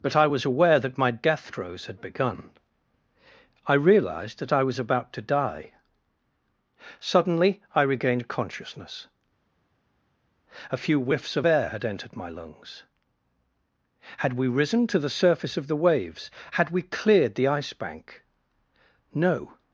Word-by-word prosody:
But 140 +1 -3
I 150 0 +7
was 145 -3 -1
aware 155 +5 +5
that 130 -1 -6
my 130 -2 +3
death 155 +7 -1
throes 90 0 -10
had - - -14
begun. - - -5 1.2
I 140 - +3
realized 140 - +3
that - - -7
I 135 -2 +4
was 130 -1 -2
about 125 0 -2
to - - -9
die... 140 +4 -3 1.3
Suddenly 180 +2 +2
I 150 - +5
regained 125 -3 0
consciousness. - - -9 1.6
A - - -3
few 150 -2 +1
whiffs 130 0 -2
of - - +1
air 160 -3 +3
had - - -9
entered 105 -5 -7
my - - -10
lungs. 80 -2 -16 1.3
Had 135 -3 -1
we 130 +1 -1
risen 150 - +2
to 200 -5 0
the 145 -1 -3
surface 175 +1 +1
of 165 -5 -4
the 155 - -2
waves? 150 - 0 0.2
Had 170 0 +1
we 180 +1 -1
cleared 200 +4 +3
the 130 +2 +1
Ice 145 0 -2
Bank? 80 -3 -12 0.9
No! - - -1
140 Hz, 145 wpm, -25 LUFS, 125-165 Hz, 1.6 s, I